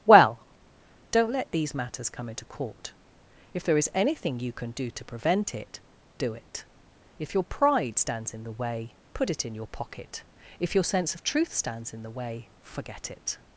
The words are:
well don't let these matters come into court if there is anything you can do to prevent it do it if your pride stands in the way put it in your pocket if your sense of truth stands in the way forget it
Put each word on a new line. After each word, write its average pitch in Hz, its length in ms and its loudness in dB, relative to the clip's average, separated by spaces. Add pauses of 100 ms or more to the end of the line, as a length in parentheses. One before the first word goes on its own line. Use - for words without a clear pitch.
well 147 420 10 (640)
don't 226 200 4
let 262 200 -4
these 156 220 0
matters 123 360 -6
come 120 200 -8
into - 160 -12
court - 480 -10 (600)
if 180 100 -6
there 156 140 4
is 147 160 2
anything 190 460 0
you 120 140 -4
can 120 180 -8
do 123 200 -6
to - 140 -12
prevent 175 480 -2
it - 260 -12 (380)
do 117 160 -2
it - 320 -14 (520)
if 151 160 -8
your 190 100 2
pride 208 560 0
stands 113 340 -4
in 113 100 -12
the 113 80 -10
way 117 440 -6 (160)
put 240 180 -2
it 156 140 -4
in 113 100 -6
your 110 140 -8
pocket - 560 -12 (340)
if 175 160 -2
your 190 100 4
sense 180 320 -2
of - 100 -14
truth - 300 0
stands 117 400 -6
in 113 100 -10
the 113 80 -12
way 117 380 -8 (120)
forget - 480 -10
it - 280 -8 (180)